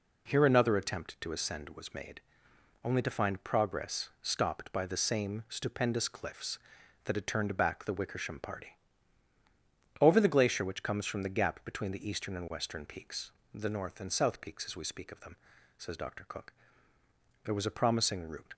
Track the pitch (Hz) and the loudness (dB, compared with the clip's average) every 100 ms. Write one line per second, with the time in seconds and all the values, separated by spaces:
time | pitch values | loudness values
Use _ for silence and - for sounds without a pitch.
0 | _ _ - 139 147 127 117 101 - 92 | _ _ 2 6 8 8 8 4 2 -4
1 | - - 87 80 - 80 76 78 - - | -6 -10 -6 -4 -4 -6 -8 -12 -10 -10
2 | - - _ _ _ _ _ _ 120 127 | -10 -16 _ _ _ _ _ _ 0 2
3 | 123 - 101 95 - 113 107 76 - - | 2 2 2 0 2 4 4 0 -4 -8
4 | - _ - - 92 76 - 98 92 90 | -8 _ -6 0 0 -2 -6 -4 -2 -2
5 | - 113 101 107 113 - 123 - 123 117 | 0 0 -2 -6 -8 -6 -6 -2 0 0
6 | - - - - - - - - - _ | -2 -6 -12 -8 -10 -10 -14 -20 -20 _
7 | - 107 - 110 104 95 87 80 - 95 | -4 -2 -2 -2 0 2 2 0 -4 -2
8 | 95 - - - - - - _ _ _ | -4 -6 -8 -8 -8 -10 -12 _ _ _
9 | _ _ _ _ _ _ _ _ _ - | _ _ _ _ _ _ _ _ _ 8
10 | 147 196 202 143 123 - 95 - - 104 | 8 8 6 6 4 2 -4 -4 -2 -2
11 | - 104 95 98 92 - - - 101 95 | -2 -4 -2 2 0 0 -10 -6 -4 -4
12 | 107 98 - 92 85 82 - 80 76 - | -6 -6 -6 -6 -6 -6 -8 -8 -10 -14
13 | - - - _ _ 110 104 104 92 - | -12 -12 -12 _ _ -6 -4 -2 -6 -6
14 | 95 - 135 - - - - 90 78 - | -6 2 2 0 -14 -10 -10 -8 -8 -8
15 | - - - - _ - _ _ - 82 | -12 -14 -16 -18 _ -20 _ _ -10 -6
16 | 69 - 98 - - _ _ _ _ _ | -6 -8 -12 -12 -12 _ _ _ _ _
17 | _ _ _ _ - 104 104 - 120 113 | _ _ _ _ -4 -2 -2 2 2 4
18 | 107 95 82 76 - | 0 -2 -6 -10 -12